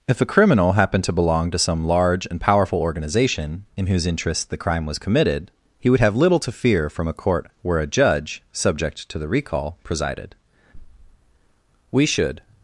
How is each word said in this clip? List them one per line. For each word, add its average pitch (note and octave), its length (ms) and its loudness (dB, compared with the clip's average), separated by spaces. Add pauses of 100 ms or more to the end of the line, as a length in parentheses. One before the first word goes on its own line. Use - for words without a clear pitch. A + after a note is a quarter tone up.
If B2+ 120 0
a B2 60 2
criminal A#2 480 4
happened G2 320 2
to F#2+ 80 -2
belong E2 380 2
to F2 80 -4
some D#2+ 260 -2
large F2+ 400 2
and E2+ 160 -8
powerful G2+ 380 2
organization D#2+ 840 -2 (120)
in F#2+ 100 -2
whose F2+ 200 0
interest E2+ 420 -4
the - 80 -6
crime E2 280 -2
was D2+ 140 -6
committed F#2+ 520 0 (280)
he B2 120 0
would B2+ 80 4
have G#2 160 4
little E3+ 240 4
to B2+ 120 -6
fear F2+ 380 0
from E2 180 -4
a D#2+ 60 -4
court - 360 -2 (120)
where E2+ 180 0
a D#2 80 -2
judge D2+ 640 0
subject D#2+ 560 -4
to - 100 -12
the D2+ 120 -6
recall D#2+ 520 -4
presided. D2+ 540 -6 (1600)
We C#3 140 4
should D2 360 -2 (220)